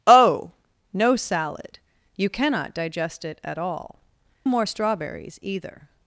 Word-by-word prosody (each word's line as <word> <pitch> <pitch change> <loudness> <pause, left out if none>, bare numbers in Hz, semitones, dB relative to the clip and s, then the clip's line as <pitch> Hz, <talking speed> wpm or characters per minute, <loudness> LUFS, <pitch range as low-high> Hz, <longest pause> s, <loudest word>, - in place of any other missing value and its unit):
Oh! 245 +2 +9 0.4
no 230 +6 +5
salad! 170 -9 -4 0.4
You 200 +1 0
cannot 260 +5 -1
digest 165 0 -5
it 155 -2 -9
at - - -7
all. 175 +2 -6 0.5
More 245 -4 +2
strawberries 215 -3 -4
either! 190 -6 -8
195 Hz, 120 wpm, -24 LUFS, 165-230 Hz, 0.5 s, Oh